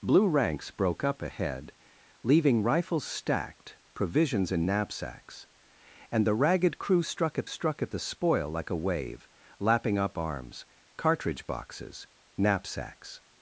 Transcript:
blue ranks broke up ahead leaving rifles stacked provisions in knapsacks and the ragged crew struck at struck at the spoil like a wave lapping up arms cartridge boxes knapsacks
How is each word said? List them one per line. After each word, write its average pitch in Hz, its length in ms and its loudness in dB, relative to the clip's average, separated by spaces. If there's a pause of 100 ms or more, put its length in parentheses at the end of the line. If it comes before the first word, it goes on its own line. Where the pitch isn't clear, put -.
blue 175 240 6
ranks 120 440 0
broke 90 320 0
up 139 180 -2
ahead 71 520 -6 (500)
leaving 131 400 4
rifles 151 420 0
stacked - 720 -6 (160)
provisions 104 580 0
in 85 140 2
knapsacks 92 840 -4 (640)
and 107 160 2
the 107 80 4
ragged 165 440 2
crew 180 240 2
struck - 360 -2
at - 100 -4
struck - 380 -4
at - 100 -4
the 95 80 -4
spoil 107 500 0
like 82 200 -4
a 95 60 0
wave 78 540 -4 (300)
lapping 110 380 2
up 98 200 0
arms 71 480 -6 (320)
cartridge 156 500 -2
boxes - 600 -10 (300)
knapsacks 95 840 -2 (220)